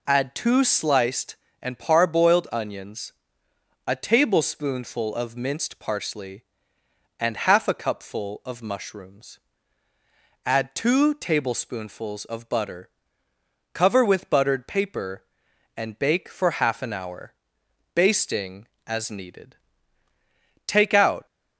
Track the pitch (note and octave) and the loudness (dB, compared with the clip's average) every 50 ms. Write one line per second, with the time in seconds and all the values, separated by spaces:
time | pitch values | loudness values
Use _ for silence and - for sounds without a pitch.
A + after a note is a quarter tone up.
0 | _ - C#3 C#3 C3+ B2+ _ - - A#3 B3 C4 C4 - - - - D#3 C#3+ C3 | _ 2 2 2 2 -2 _ -2 0 2 2 4 2 2 0 0 0 2 2 4
1 | A#2+ B2 C3 - - - - _ _ _ _ _ - B2+ B2+ _ - - D#3+ E3 | 2 2 -2 -6 -10 -10 -16 _ _ _ _ _ -10 -10 -10 _ 0 4 6 6
2 | F3+ F3 D3+ E3 E3+ E3+ E3+ F3 F3 - A#2+ A#2 G#2+ G#2+ G2+ G2 G2 G2+ G#2+ - | 6 4 4 4 6 6 4 4 2 -2 -6 -6 -4 -6 -8 -10 -12 -12 -12 -14
3 | - - _ _ _ _ _ _ _ _ _ _ _ _ _ _ _ B2 C3+ - | -14 -16 _ _ _ _ _ _ _ _ _ _ _ _ _ _ _ -4 -4 -4
4 | - - A3 B3+ C#4+ A3+ G3+ E3 D3 - - _ D3 C#3 C3 B2+ A#2+ - - A#2+ | 0 2 4 4 4 4 4 2 2 2 -6 _ -4 -4 -4 -4 -8 -8 -4 -4
5 | A2 A2 - A#2 B2 A2+ A2+ A#2+ B2 C3+ C#3+ D#3+ - - - _ - - G#2+ G2+ | -4 -2 -2 -4 -6 -6 -6 -6 -4 -4 -4 -4 -8 -10 -10 _ -6 -4 -4 -4
6 | - - - G#2+ G2 F#2+ F#2+ - _ _ _ _ _ _ _ _ _ _ _ _ | -6 -8 -10 -10 -12 -12 -12 -16 _ _ _ _ _ _ _ _ _ _ _ _
7 | _ _ _ _ A#2 A#2 A2 - - F#3 G3 G#3+ - - B2+ - - C#3 A#2 - | _ _ _ _ -4 -4 -4 -2 2 4 4 4 4 -2 -4 -2 -2 -4 -4 -4
8 | - - - A2+ G#2 G2+ G#2 - _ B2+ B2 A#2+ A#2 G#2+ G2+ G2 - - - G#2 | -8 -8 -6 -6 -6 -6 -8 -10 _ -10 -10 -10 -6 -8 -6 -6 -8 -12 -14 -14
9 | F#2+ F#2+ G2 G#2 - - - _ _ _ _ _ _ _ _ _ _ _ _ _ | -16 -16 -20 -20 -20 -20 -20 _ _ _ _ _ _ _ _ _ _ _ _ _
10 | _ _ _ _ _ _ _ _ _ B2 C3 C#3 C3 C3 _ - - A#3 B3+ C4+ | _ _ _ _ _ _ _ _ _ 2 2 2 2 0 _ -2 0 2 2 4
11 | D4 D4+ D4 D4 - - D#3+ D3+ C3 B2+ A#2 - - _ B2+ A2+ G#2+ G#2 - - | 2 2 0 -2 -2 0 0 0 0 -2 -4 -4 -6 _ -8 -8 -8 -10 -10 -8
12 | A2+ G#2 G#2 G2+ - - A#2 A2+ A#2 _ B2 A2+ G#2+ G2 F2+ F2 F#2 _ _ _ | -6 -6 -6 -8 -8 -10 -10 -10 -4 _ -2 -2 -2 -2 -8 -14 -14 _ _ _
13 | _ _ _ _ _ _ _ _ _ _ _ _ _ _ _ - E3+ G3 F#3+ C4 | _ _ _ _ _ _ _ _ _ _ _ _ _ _ _ 2 2 6 6 6
14 | B3 G3+ G3 F3+ - _ D3+ C#3 C#3 C#3 C3+ C3 B2 - - G3 G3+ G3 - A#2 | 6 6 4 2 2 _ 2 2 4 2 0 -2 -4 -4 -2 -2 -2 -2 -4 -8
15 | G2 F#2 F#2+ G2 _ _ _ _ _ _ _ _ _ _ _ - A2+ A2+ G#2+ _ | -6 -6 -10 -12 _ _ _ _ _ _ _ _ _ _ _ -8 -8 -8 -4 _
16 | C#3 C#3 D#3+ F#3 _ - - - F#3+ F3 - - - A#2 A2 - C3+ A#2 G#2+ F#2+ | 0 0 0 0 _ -10 -6 0 0 0 2 2 0 0 0 -2 -6 -6 -6 -6
17 | F#2 F2+ F2+ - - - _ _ _ _ _ _ _ _ _ _ _ _ _ E3+ | -6 -8 -10 -12 -14 -18 _ _ _ _ _ _ _ _ _ _ _ _ _ 2
18 | F3+ G3+ G#3 - - - A#2 G#2 G2 F#2 F#2 G2 A2 _ _ _ _ - A2+ A2+ | 2 4 2 0 -2 -2 -4 -4 -4 -6 -12 -16 -18 _ _ _ _ -6 -6 -6
19 | A2 - G#2+ G2 F#2+ F2+ - - - C3 _ _ _ _ _ _ _ _ _ _ | -6 -6 -8 -10 -10 -12 -14 -18 -20 -20 _ _ _ _ _ _ _ _ _ _
20 | _ _ _ _ _ _ _ _ _ _ _ _ _ - - G#3 G#3+ - - G3+ | _ _ _ _ _ _ _ _ _ _ _ _ _ 2 4 4 4 6 6 6
21 | G3 C3 F#2 F2+ - _ _ _ _ _ _ | 6 4 2 -2 -10 _ _ _ _ _ _